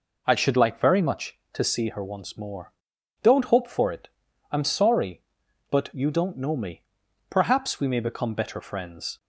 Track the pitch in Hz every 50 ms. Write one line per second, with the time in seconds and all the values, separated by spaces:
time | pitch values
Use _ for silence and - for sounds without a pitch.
0 | _ _ _ _ _ - 127 - - 143 117 127 120 113 110 - - 135 175 202
1 | 175 143 110 - - - _ _ _ _ _ - 117 - - - 113 110 - 107
2 | 98 95 101 101 95 - - 110 104 104 101 92 87 - _ _ _ _ _ _
3 | _ _ _ _ - 214 262 277 240 - 233 254 - - - - 117 95 87 -
4 | - _ _ _ _ _ _ _ _ _ - 147 143 - - - 196 226 240 185
5 | 113 92 87 _ _ _ _ _ _ _ _ _ _ _ - 139 139 - - 127
6 | 135 151 143 170 175 196 - 135 131 143 160 135 104 90 82 _ _ _ _ _
7 | _ _ _ _ _ _ - 190 165 147 247 - - - - - 143 131 127 120
8 | 110 117 - - 127 113 107 113 107 - - 104 - - - 98 90 87 85 80
9 | - - - _ _